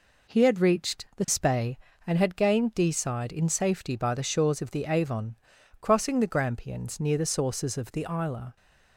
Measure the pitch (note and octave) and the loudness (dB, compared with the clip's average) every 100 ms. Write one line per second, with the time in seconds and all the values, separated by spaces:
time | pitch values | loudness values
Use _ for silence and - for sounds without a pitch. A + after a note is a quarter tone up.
0 | _ _ _ A3 B3+ F#3+ F3+ F3 - - | _ _ _ 4 4 6 4 4 -2 -8
1 | - - G3 - C#3+ B2 A#2 C3 - _ | -14 -6 -2 2 2 2 -2 -6 -16 _
2 | - E3+ G3 - G3+ G#3+ A#3 - E3+ D3+ | -2 2 2 2 2 4 0 2 0 0
3 | C3+ A#2+ A#2+ - E3 - F#3+ F#3+ - B2 | -4 -4 -4 -2 -2 0 0 0 -4 -2
4 | A#2+ A#2+ C#3 - D3+ D3 C3+ D3 D3 D#3+ | -2 -2 -2 2 2 0 -4 -6 0 0
5 | D#3 A2+ A2 A2+ _ _ _ - - A3 | 0 -2 -4 -10 _ _ _ -10 2 2
6 | - C4 G#3+ D3 C3 A#2 C#3 B2 A#2+ - | 2 0 2 0 -2 -4 -8 -10 -10 -4
7 | D3+ D3 D#3+ - C3 - C#3 C3+ A#2 D#3 | -2 0 0 0 -2 -2 -4 -4 -6 -8
8 | D#3 E3 E3 A#2 B2 - _ _ _ | -4 -4 -4 -6 -10 -16 _ _ _